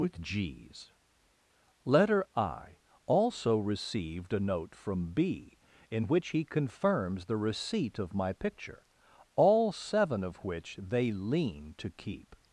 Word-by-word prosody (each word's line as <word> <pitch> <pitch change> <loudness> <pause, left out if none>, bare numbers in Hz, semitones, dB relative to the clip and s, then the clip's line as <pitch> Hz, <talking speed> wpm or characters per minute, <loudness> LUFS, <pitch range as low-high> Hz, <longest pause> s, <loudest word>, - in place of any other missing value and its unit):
With 180 +2 -2
G's. 85 -4 -7 0.9
letter 195 - +6
I - - -3 0.3
also 195 - +3
received 95 -4 -4
a 105 - +2
note 95 -4 -2
from 90 -4 -5
B. - - -1 0.3
in 110 0 -1
which 170 +4 +2
he 155 +1 0
confirms 135 - 0
the 110 - -1
receipt 110 - -2
of 100 -5 -4
my 95 -2 -1
picture, 205 - -7 0.5
all 215 +1 +7
seven 200 - +1
of 90 -2 -7
which 85 -4 -7
they 120 +5 0
lean 95 - -2
to - - -7
keep. - - -12
110 Hz, 130 wpm, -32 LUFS, -, 0.9 s, all